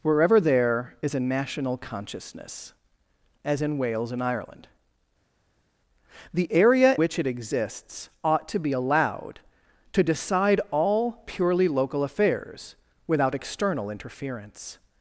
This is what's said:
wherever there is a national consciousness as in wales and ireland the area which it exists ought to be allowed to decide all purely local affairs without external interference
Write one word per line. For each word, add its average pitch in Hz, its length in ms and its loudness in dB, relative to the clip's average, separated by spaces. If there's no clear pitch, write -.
wherever 160 380 4
there 123 600 2
is 147 120 -2
a 143 60 -2
national 131 580 -2
consciousness - 960 -12
as 147 160 -2
in 151 160 -2
wales 117 340 -2
and 123 120 -4
ireland 123 440 -6
the 170 180 0
area 254 460 6
which 160 220 0
it 147 80 0
exists 120 840 -6
ought 156 260 0
to 208 100 -4
be 151 120 -2
allowed 127 720 -2
to 190 100 4
decide 190 580 2
all 214 540 0
purely 180 420 2
local 139 360 0
affairs - 720 -2
without 139 280 2
external 135 560 -4
interference 107 880 -12